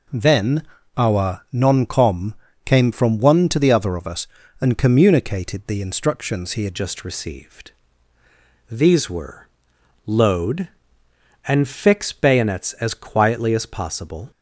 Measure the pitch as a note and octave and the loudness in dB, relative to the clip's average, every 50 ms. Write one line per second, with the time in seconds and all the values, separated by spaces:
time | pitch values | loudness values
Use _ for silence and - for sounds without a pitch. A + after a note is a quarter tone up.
0 | _ _ C#3+ A#2+ G2 D3+ D3+ A#2 F#2+ A#2+ C#3 D#3+ - - - _ _ _ _ - | _ _ -8 0 2 2 2 2 0 -2 -2 -4 -6 -10 -20 _ _ _ _ 0
1 | A#2+ A2+ G#2 G2+ F#2+ F#2+ F2+ - _ _ - A#2+ C3 C3+ C#3 C3+ B2 - - C#3 | 0 2 2 2 0 -2 -4 -8 _ _ -4 0 2 2 2 2 0 0 2 2
2 | B2 A2 F#2 F2 F#2 G#2+ - - _ _ _ _ _ - C#3 C3 B2 A#2+ A2 - | 2 2 2 -2 -6 -8 -10 -12 _ _ _ _ _ 2 2 4 4 2 0 0
3 | B2+ A2+ A2+ G#2+ A2 C#3+ D3+ F3 F3+ E3 - D3+ C#3 C3+ A#2+ G#2+ F#2+ G2+ F2+ F2 | 0 0 0 2 4 4 4 4 2 0 0 0 2 2 2 2 0 -2 -6 -4
4 | E2+ E2+ E2+ - - - _ _ _ _ _ - C3+ B2+ A#2+ - - B2+ B2 C3 | -8 -10 -10 -10 -12 -14 _ _ _ _ _ -2 0 0 0 2 2 4 6 6
5 | F3+ G#3 F3+ C3+ - - G#2 F#2+ F2+ - - F#2+ _ - G#2 G2+ G2 F#2+ F2+ - | 6 6 4 4 0 -2 -6 -6 -6 -8 -10 -10 _ -6 -6 -6 -6 -8 -8 -4
6 | - D#3 C#3+ - - - A2+ F#2 F2+ - - A#2 G#2 G2 F2+ - G2 F2 - - | -4 -4 -4 -4 -8 -8 -6 -6 -6 -8 -8 -6 -6 -6 -6 -6 -8 -8 -8 -12
7 | - F2+ - - - E2+ D2 C2+ - _ _ - - - _ _ _ _ _ _ | -12 -12 -12 -10 -12 -12 -12 -14 -18 _ _ -20 -20 -20 _ _ _ _ _ _
8 | _ _ _ _ _ _ _ _ _ _ _ _ _ _ A2+ A2+ D3 F3 F3 D3+ | _ _ _ _ _ _ _ _ _ _ _ _ _ _ -4 2 4 4 4 4
9 | - - F2+ E2+ D2 C2+ - - - _ _ _ _ _ _ _ _ _ _ _ | 0 -4 -8 -10 -10 -10 -16 -20 -20 _ _ _ _ _ _ _ _ _ _ _
10 | _ - G#2+ A2+ A2+ G#2 F#2 F2 E2+ G2 C#3 F3+ F#3 - _ _ _ _ _ _ | _ -2 2 4 4 4 2 0 -2 -4 -4 -6 -8 -10 _ _ _ _ _ _
11 | _ _ _ _ _ _ _ _ _ - C#3 C#3+ C#3+ C3 - - - G3+ G3+ G3+ | _ _ _ _ _ _ _ _ _ -2 0 0 0 -2 -6 0 2 2 2 2
12 | - - - _ - C#3 C3 B2+ A2+ G#2+ F#2+ F2+ - - - - A#2 A2+ - _ | -4 -12 -6 _ 2 2 4 4 2 0 -4 -6 -8 -12 -8 -6 -6 -6 -6 _
13 | - - - G#2+ G#2+ A2 A#2+ G#2+ A#2 A2+ A2+ A2+ - - - - F2+ E2 - - | -16 -4 0 2 2 2 2 -2 -2 -2 -2 -2 -4 -6 -8 -8 -8 -8 -8 -12
14 | E2+ D#2+ E2 D#2 - D#3 _ _ | -12 -12 -12 -14 -14 -16 _ _